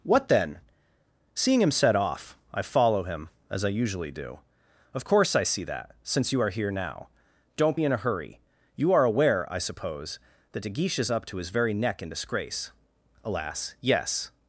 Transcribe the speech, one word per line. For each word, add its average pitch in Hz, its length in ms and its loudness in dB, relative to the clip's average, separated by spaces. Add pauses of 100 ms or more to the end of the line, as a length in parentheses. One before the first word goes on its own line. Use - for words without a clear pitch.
"What 233 240 2
then?" 87 320 2 (720)
"Seeing 262 280 4
him 175 100 6
set 117 240 4
off, 98 420 -2 (160)
I 101 80 -2
follow 113 420 4
him, 82 260 -6 (200)
as 98 140 -2
I 104 60 2
usually 98 420 -2
do." 67 280 -10 (540)
"Of 135 120 -6
course, 202 300 4
I 120 80 4
see - 220 -2
that, 71 380 -10
since - 280 0
you 131 100 2
are 104 80 2
here 101 220 -2
now." 90 380 -6 (460)
"Don't 156 220 2
be 160 100 0
in 139 80 2
a 123 40 0
hurry. 90 440 -4 (340)
You 170 180 2
are 151 120 6
aware, 113 480 2
I 90 60 -4
suppose, 78 600 -8 (340)
that 107 100 -8
De 107 60 -6
Guiche 147 300 -2
is 117 120 -2
up 117 160 -2
to 98 100 -10
his 85 120 -6
very 113 240 0
neck 107 280 -2
in 85 80 -10
disgrace?" - 640 -8 (540)
"Alas! 80 560 -6
yes." - 500 -2 (180)